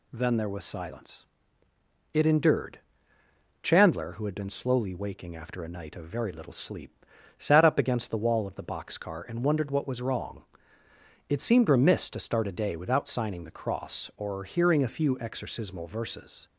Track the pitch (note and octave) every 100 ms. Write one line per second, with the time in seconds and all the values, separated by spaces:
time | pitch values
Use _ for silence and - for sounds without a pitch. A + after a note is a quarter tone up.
0 | _ A2+ B2 A#2 G#2+ G2 - G2+ F2 C2
1 | - - _ _ _ _ _ _ _ _
2 | _ D3+ D#3 D#3 - F#2+ C2+ - _ _
3 | _ _ _ _ _ _ - E3+ G3+ G2+
4 | D#2+ F#2 G#2 F#2 G2 - B2+ B2+ G2+ F2+
5 | G2+ F#2 F2 E2+ E2 F#2 E2 F2 D#2+ E2+
6 | E2 A2 A2 E2+ - - - G2 C#2 _
7 | _ - - _ - D3 E3 D3 B2+ B2
8 | - A2 A#2 A2+ G2+ F#2 F2 E2+ - -
9 | - E2 E2+ A2+ C3+ D3+ C#3+ C#3 C#3 B2
10 | B2+ B2 C#2 C2 _ _ _ _ _ _
11 | - _ _ C#3+ - B3 G#3 B2+ D3 -
12 | - G#2 - A#2 G#2 F2+ G#2+ E2 F#2 C3
13 | - - A2 F2+ D#2+ - - F2+ - -
14 | - _ G#2 G2 F#2+ F3 F3 D#3 B2+ -
15 | D3+ B2+ A2+ - - - G2+ F2+ E2+ A2
16 | A#2 E2+ - - -